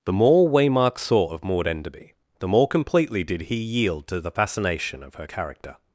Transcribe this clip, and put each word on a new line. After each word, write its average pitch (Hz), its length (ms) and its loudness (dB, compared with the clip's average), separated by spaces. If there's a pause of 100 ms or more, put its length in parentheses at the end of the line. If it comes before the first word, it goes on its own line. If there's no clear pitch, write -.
The 92 100 -2
more 147 360 6
Waymark 135 480 2
saw 95 340 2
of 82 140 -10
Maud 92 240 -2
Enderby 78 460 -8 (260)
the 92 80 -6
more 113 200 4
completely 151 560 0
did 85 180 -6
he 117 140 -4
yield 113 500 -2
to 90 160 -6
the 85 80 -6
fascination 92 720 -4
of 69 140 -20
her 78 100 -12
character. 73 540 -10 (160)